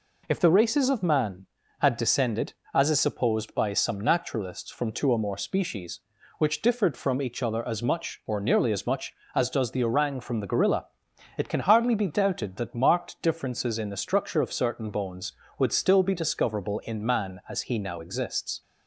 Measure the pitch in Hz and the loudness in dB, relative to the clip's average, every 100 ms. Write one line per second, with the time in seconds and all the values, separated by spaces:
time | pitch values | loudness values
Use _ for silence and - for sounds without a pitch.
0 | _ _ _ 147 170 180 226 294 262 254 | _ _ _ 2 6 6 4 2 2 2
1 | 175 147 110 92 - _ _ _ 143 120 | 2 2 0 -6 -18 _ _ _ 2 2
2 | 117 - 123 107 151 _ _ 135 147 151 | 0 0 0 0 -4 _ _ 2 2 2
3 | 143 - 120 110 - - 110 98 - 101 | 0 0 0 0 -2 -2 0 0 -2 -2
4 | 113 175 - 120 92 90 - - 113 107 | 0 0 0 -4 -4 -8 -14 -4 -4 0
5 | 143 117 107 98 - 190 185 101 87 - | 2 2 0 -4 -2 -2 -2 -6 -8 -14
6 | _ _ - _ 151 - 240 233 185 - | _ _ -20 _ -2 2 0 2 0 2
7 | 143 131 131 - 120 113 117 113 120 165 | -2 0 -2 -2 -2 -2 -2 -2 0 -2
8 | - - - 104 104 214 127 101 - 135 | -4 -12 -4 -2 2 2 2 0 -2 -2
9 | - _ _ 143 123 139 123 131 117 131 | -4 _ _ -2 0 0 0 0 0 2
10 | 147 135 - 117 98 120 202 107 - _ | 0 -4 -4 -4 0 2 2 0 -4 _
11 | _ _ - - - 143 147 226 240 214 | _ _ -12 -6 -2 0 4 4 4 0
12 | 190 208 196 180 98 95 113 113 135 175 | 0 2 0 0 -6 -4 -6 2 2 2
13 | - - 165 156 131 120 120 113 104 98 | -2 -2 -2 -2 -4 -2 -2 -2 -4 -6
14 | - 190 196 165 127 - 120 - 110 101 | 0 -2 0 -2 -2 0 -2 -2 -4 -2
15 | 95 92 - _ - - 131 - - 196 | -4 -6 -12 _ -20 -2 0 2 4 4
16 | 185 185 160 - 123 104 101 104 - 110 | 4 0 -2 0 0 0 -2 -4 -4 -4
17 | 113 120 95 92 - 101 - 117 98 85 | 0 0 -2 -8 -8 -8 -2 -2 -2 -6
18 | 87 113 113 - - - _ _ | -6 -4 -4 -6 -8 -12 _ _